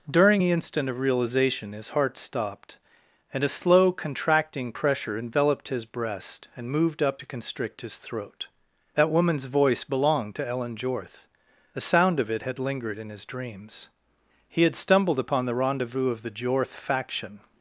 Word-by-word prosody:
During 195 +6 +7
the 180 -2 +3
instant 160 -4 0
of 125 -1 -4
realization 130 -3 +1
his 110 +1 -7
heart 140 -4 0
stopped. - - -5 0.6
And 135 +1 0
a - - +3
slow, 180 +4 +6
contracting 155 -5 0
pressure 140 -7 -1
enveloped 145 +5 0
his 125 -4 -4
breast 110 -4 -5
and 120 0 -9
moved 155 +2 0
up 135 -1 +1
to 140 - -13
constrict 120 -5 -6
his - - -5
throat. - - -8 0.5
That 150 +1 +4
woman's 165 -4 +2
voice 135 -2 +3
belonged 135 -6 0
to - - -4
Ellen 120 -2 -5
Jorth. 125 +2 -6 0.5
The - - -6
sound 175 -2 +6
of 110 - -2
it 110 - -2
had 130 0 -6
lingered 130 -6 -4
in 110 -1 -10
his 105 -1 -5
dreams. 110 -5 -8 0.6
He 165 - +1
had 165 - +4
stumbled 190 -6 +5
upon 130 0 0
the 120 -1 -2
rendezvous 130 -1 -1
of 115 -2 -6
the 115 - -7
Jorth 125 +4 -1
faction. 115 -6 -4
130 Hz, 165 wpm, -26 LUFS, 120-150 Hz, 0.6 s, During